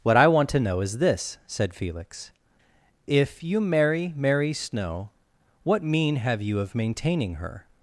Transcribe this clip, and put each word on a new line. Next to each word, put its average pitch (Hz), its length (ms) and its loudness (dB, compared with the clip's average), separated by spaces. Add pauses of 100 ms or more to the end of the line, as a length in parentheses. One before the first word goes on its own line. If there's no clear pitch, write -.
"What 113 140 6
I 139 100 10
want 156 220 4
to 143 100 0
know 95 220 0
is 101 160 -4
this," 156 480 -2
said 98 280 -4
Felix. 82 580 -10 (760)
"If 143 360 0
you 185 180 0
marry 165 540 2
Mary 143 380 0
Snow, 98 560 -6 (540)
what 190 220 0
mean 156 340 0
have 117 240 -2
you 104 180 -2
of 98 160 -4
maintaining 113 600 -2
her? 87 300 -10 (180)